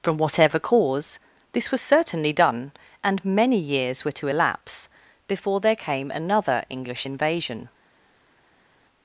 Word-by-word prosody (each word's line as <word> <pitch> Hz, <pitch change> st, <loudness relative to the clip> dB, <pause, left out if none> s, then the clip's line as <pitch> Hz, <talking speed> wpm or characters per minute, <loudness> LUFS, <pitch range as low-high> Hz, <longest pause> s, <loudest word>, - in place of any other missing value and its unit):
From 165 Hz, -3 st, 0 dB
whatever 155 Hz, 0 st, +4 dB
cause, 155 Hz, -, +1 dB, 0.3 s
this -, -, +1 dB
was 265 Hz, -, +2 dB
certainly 170 Hz, -, +4 dB
done, 140 Hz, -5 st, +2 dB, 0.3 s
and 195 Hz, -1 st, 0 dB
many 220 Hz, +5 st, +3 dB
years 135 Hz, -5 st, -2 dB
were 150 Hz, -, -4 dB
to 145 Hz, -3 st, -3 dB
elapse 140 Hz, +2 st, -1 dB, 0.4 s
before 195 Hz, 0 st, -2 dB
there 220 Hz, +1 st, +2 dB
came 140 Hz, -5 st, -5 dB
another 200 Hz, +6 st, 0 dB
English 130 Hz, 0 st, -7 dB
invasion. 135 Hz, -2 st, -3 dB
155 Hz, 125 wpm, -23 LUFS, 135-195 Hz, 0.4 s, whatever